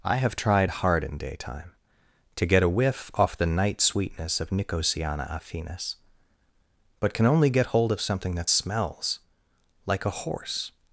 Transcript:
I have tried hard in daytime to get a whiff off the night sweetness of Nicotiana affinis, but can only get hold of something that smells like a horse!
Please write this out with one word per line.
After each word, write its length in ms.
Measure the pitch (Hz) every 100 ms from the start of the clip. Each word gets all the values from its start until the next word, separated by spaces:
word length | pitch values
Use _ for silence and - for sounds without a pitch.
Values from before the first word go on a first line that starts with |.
I 140 | 95 127
have 180 | 127
tried 360 | - 110 101 95
hard 340 | - 92 85
in 140 | 71 73
daytime 560 | 69 - - 69 82 _ _ _ _ _ _ -
to 100 | 87
get 160 | 92
a 60 | 90
whiff 420 | 92 135 - -
off 220 | - 98 -
the 100 | 85
night 340 | 85 101 -
sweetness 600 | - 101 98 - 82 -
of 100 | 85
Nicotiana 800 | 98 98 82 80 - 78 73 69
affinis, 680 | 78 - 82 - 87 - - _ _ _ _ _ _ _ _ _ _
but 140 | 104
can 120 | - 113
only 240 | 160 147
get 160 | 127 123
hold 240 | 113 117
of 100 | 107
something 340 | - 95 92
that 160 | 85 85
smells 720 | - 90 110 90 - - - _ _ _ _ _ _ -
like 180 | 95
a 60 | 101
horse! 600 | - - - - - - _ _